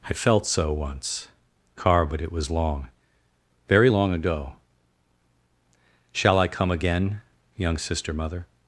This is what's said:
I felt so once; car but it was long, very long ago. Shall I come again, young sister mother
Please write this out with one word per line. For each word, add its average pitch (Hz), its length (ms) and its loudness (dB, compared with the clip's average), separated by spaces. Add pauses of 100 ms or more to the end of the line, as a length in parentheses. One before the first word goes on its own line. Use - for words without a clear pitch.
I - 60 -4
felt 110 320 2
so 78 260 0
once; 71 580 -8 (460)
car 87 300 4
but 76 160 -6
it 82 100 -8
was 80 200 -6
long, 78 380 -2 (760)
very 107 220 6
long 101 260 2
ago. 80 420 -4 (1600)
Shall 95 280 2
I 92 100 2
come 92 220 -2
again, 90 500 -2 (360)
young 85 200 -2
sister - 360 -6
mother 80 360 -8 (180)